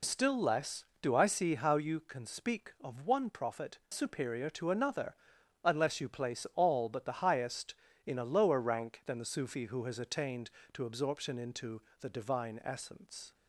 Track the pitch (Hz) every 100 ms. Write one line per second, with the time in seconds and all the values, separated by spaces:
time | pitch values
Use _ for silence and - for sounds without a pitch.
0 | - - 269 262 151 113 143 - - _
1 | - 120 202 - 175 143 147 151 151 160
2 | - 135 110 - 240 233 - _ 139 120
3 | 156 269 240 - 120 - 143 - _ -
4 | - - 127 117 147 - 170 196 277 -
5 | - - _ _ _ _ 170 156 156 -
6 | 135 - 127 120 - - 180 135 113 123
7 | - - 185 143 120 - - - _ _
8 | - 127 120 170 208 135 120 117 113 -
9 | - 120 113 - 127 139 113 123 120 117
10 | 120 - 143 123 117 - - - 120 117
11 | 139 147 - 123 120 120 120 110 _ _
12 | 131 120 110 127 117 110 - 131 - -
13 | - - - _